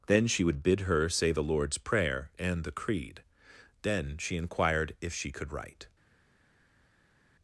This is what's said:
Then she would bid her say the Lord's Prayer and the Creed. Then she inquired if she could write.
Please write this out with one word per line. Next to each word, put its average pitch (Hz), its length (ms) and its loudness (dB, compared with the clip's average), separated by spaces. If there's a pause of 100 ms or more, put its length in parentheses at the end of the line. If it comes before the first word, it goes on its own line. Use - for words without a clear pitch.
Then 110 200 6
she 101 160 2
would 76 200 2
bid 92 180 4
her 85 280 2
say 85 220 2
the 78 120 0
Lord's 73 340 0
Prayer 76 600 -2
and 87 260 -2
the 87 80 -6
Creed. - 520 -6 (580)
Then 80 360 -2
she 90 200 -4
inquired 80 640 0
if 85 120 -6
she - 180 -6
could - 200 -8
write. - 380 -12 (1500)